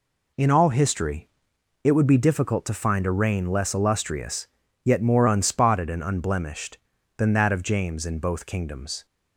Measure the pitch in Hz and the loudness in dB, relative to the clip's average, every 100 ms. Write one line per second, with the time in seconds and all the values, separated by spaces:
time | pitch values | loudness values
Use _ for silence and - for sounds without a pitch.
0 | _ _ _ - 139 147 170 120 143 - | _ _ _ -2 2 4 4 4 0 0
1 | 78 76 - _ _ _ _ _ 147 151 | -4 -4 -12 _ _ _ _ _ 2 4
2 | 139 135 143 151 127 107 - 104 110 98 | 4 4 4 0 -2 -2 -4 -4 0 0
3 | 92 92 110 101 90 98 98 98 104 107 | 0 0 0 0 0 -2 -2 0 0 0
4 | - 73 58 - - _ _ _ 127 113 | -4 -8 -6 -10 -12 _ _ _ 0 2
5 | 117 120 120 104 - - 117 104 80 85 | 2 4 4 2 0 2 2 2 -2 -6
6 | 80 95 92 95 78 73 - - _ _ | -4 -4 -2 -2 -4 -10 -14 -16 _ _
7 | _ - 107 107 104 98 90 104 90 80 | _ -2 0 2 2 0 -2 -2 -2 -6
8 | 82 80 87 85 - 95 80 69 69 - | -6 -4 -4 -4 -6 -8 -8 -10 -12 -14
9 | _ _ _ | _ _ _